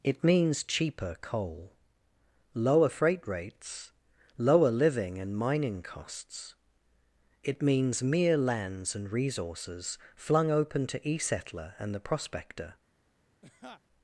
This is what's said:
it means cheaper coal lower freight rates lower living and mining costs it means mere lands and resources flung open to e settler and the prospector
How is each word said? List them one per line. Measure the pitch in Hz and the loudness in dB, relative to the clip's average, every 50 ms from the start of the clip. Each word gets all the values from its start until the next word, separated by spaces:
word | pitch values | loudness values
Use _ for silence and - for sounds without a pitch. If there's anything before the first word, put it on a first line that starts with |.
| - | 0
it | 139 131 - - | 0 0 4 4
means | 165 180 180 170 160 147 - - | 6 6 6 6 4 2 0 -2
cheaper | - - - 165 156 - - 101 87 85 - | -4 -2 0 0 -2 -2 -6 -8 -8 -8 -10
coal | - - - 110 98 85 80 85 92 95 _ _ _ _ _ _ _ _ _ _ _ _ _ _ _ _ _ | -8 -4 -4 -4 -4 -4 -8 -12 -14 -18 _ _ _ _ _ _ _ _ _ _ _ _ _ _ _ _ _
lower | 120 113 127 143 160 160 | 0 2 4 6 6 6
freight | 127 - - 156 165 185 180 - | 4 4 2 2 2 2 0 -4
rates | 107 95 87 87 104 _ _ - - - - - - _ _ _ _ _ _ _ _ _ | -6 -6 -6 -6 -8 _ _ -16 -14 -14 -14 -16 -18 _ _ _ _ _ _ _ _ _
lower | - 117 131 151 175 160 123 | 0 4 6 6 6 6 6
living | 113 117 147 160 135 120 98 90 92 95 | 4 4 2 2 2 0 -4 -4 -6 -6
and | 95 98 101 | -6 -6 -4
mining | 104 113 127 147 151 147 120 101 92 | -2 -2 0 0 0 -2 -4 -4 -8
costs | - - - - - - - - - _ - - - - - _ _ _ _ _ _ _ _ _ _ _ _ _ _ _ _ _ | -10 -12 -14 -14 -14 -14 -16 -16 -16 _ -18 -16 -16 -18 -20 _ _ _ _ _ _ _ _ _ _ _ _ _ _ _ _ _
it | _ 139 135 - | _ -6 -2 2
means | 151 143 135 131 131 127 117 - | 2 4 4 4 2 2 0 0
mere | 127 131 151 175 180 170 165 | 0 0 2 4 4 4 4
lands | 147 131 127 120 110 101 95 95 95 92 - - | 4 2 2 0 0 -2 -4 -6 -8 -8 -8 -6
and | 104 101 98 | -6 -6 -2
resources | 104 120 135 139 123 - 87 85 82 - - - 87 87 90 - - - - - _ | -2 -2 -2 -2 -2 -4 -6 -6 -8 -12 -12 -12 -12 -10 -10 -10 -12 -12 -16 -20 _
flung | - - - 151 156 160 156 | -16 0 2 2 4 4 4
open | 151 151 151 147 - 143 131 127 | 2 2 0 0 -2 -4 -2 -2
to | - 131 - 147 | -6 -6 -4 -4
e | 156 156 | -4 -4
settler | - - - 95 - - - - 78 82 - - | -2 -4 -4 -4 -4 -10 -12 -12 -12 -12 -12 -10
and | 104 104 | -8 -6
the | 101 101 | -6 -8
prospector | _ - 156 147 - - - 87 - _ - - 82 82 - _ _ _ _ _ _ _ _ _ _ _ _ _ - - _ _ 247 254 220 160 _ _ _ _ | _ -4 -4 -4 -4 -8 -10 -12 -12 _ -14 -14 -14 -14 -16 _ _ _ _ _ _ _ _ _ _ _ _ _ -20 -20 _ _ -20 -20 -20 -20 _ _ _ _